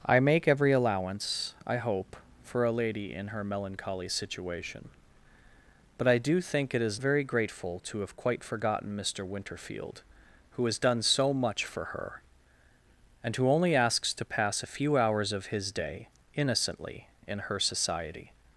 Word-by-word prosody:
I 125 - +8
make 155 +5 +5
every 145 -1 +6
allowance, 100 -7 +1
I - - 0
hope, 110 -6 -3 0.3
for 120 - 0
a 115 - +3
lady 110 -4 -3
in 100 +2 -8
her 105 -1 -6
melancholy 95 -2 -6
situation. 90 -1 -5 1.1
But 125 - 0
I 125 -1 +8
do 150 +9 +2
think 145 -6 -2
it 125 - +2
is 110 +1 -1
very 140 +1 +3
grateful 100 -7 -2
to 105 - -6
have 100 - -7
quite 125 -1 -2
forgotten 105 -2 -3
Mister 100 0 -3
Winterfield, 100 +1 -10 0.5
who 125 - -2
has 110 - +1
done 120 -3 +3
so 135 +5 +5
much 120 -6 0
for - - -7
her, - - -9 1.0
and 115 - -3
who 130 0 +3
only 160 +3 +5
asks 120 -3 +4
to - - -8
pass 105 +1 0
a - - -11
few 145 -1 +2
hours 105 -2 +2
of 95 -1 -5
his 100 -3 -3
day - - -6 0.3
innocently 135 -8 -1 0.2
in - - -6
her - - -4
society. - - 0
115 Hz, 160 wpm, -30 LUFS, 100-130 Hz, 1.1 s, I